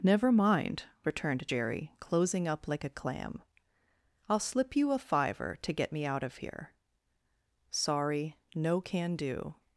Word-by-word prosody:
"Never 205 +7 +7
mind," 210 -6 +5 0.2
returned 150 -4 -1
Jerry, 130 +2 -2
closing 175 0 +2
up 155 0 -3
like 150 0 -2
a - - -4
clam. 140 - -7 0.9
"I'll 215 +1 +4
slip 255 +5 0
you 285 -1 +4
a 270 - +2
fiver 260 0 0
to - - -2
get - - -1
me 150 -1 -3
out 135 -1 -1
of 130 -1 -6
here." - - -11 1.0
"Sorry. 150 0 0 0.2
No 165 +1 +2
can 175 -2 -2
do." 140 -6 -5
160 Hz, 150 wpm, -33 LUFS, 145-205 Hz, 1.0 s, Never